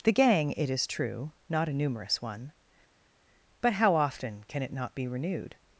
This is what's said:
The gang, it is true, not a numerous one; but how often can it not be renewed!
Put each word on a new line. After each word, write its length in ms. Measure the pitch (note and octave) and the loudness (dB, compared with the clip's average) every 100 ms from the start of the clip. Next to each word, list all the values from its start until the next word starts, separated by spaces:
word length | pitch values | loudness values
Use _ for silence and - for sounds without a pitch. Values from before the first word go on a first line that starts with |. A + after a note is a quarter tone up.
The 80 | - | 4
gang, 400 | G#3+ C4 F#3 D3 | 6 6 6 2
it 160 | - C#3 | 0 0
is 180 | C3 - | 0 -4
true, 440 | - A#2+ G#2 D3+ _ _ | -2 -4 -4 -10 _ _
not 180 | D#3+ D#3+ | -2 0
a 60 | |
numerous 480 | C#3 D3 A#2 G#2 - | 0 -2 -2 -6 -6
one; 320 | A#2 G#2 C3+ _ _ _ _ _ _ _ _ _ _ _ | -6 -8 -12 _ _ _ _ _ _ _ _ _ _ _
but 140 | A#3+ | -2
how 200 | G3 G#3+ | 4 4
often 500 | D#3+ D3 - A2+ G#2 - | 4 2 -2 -8 -8 -8
can 140 | C#3+ | -6
it 100 | C3 | -4
not 220 | C3+ B2+ | -4 -6
be 120 | - B2+ | -6 -6
renewed! 500 | B2+ E3 D#3 - - _ | -4 -4 -4 -8 -14 _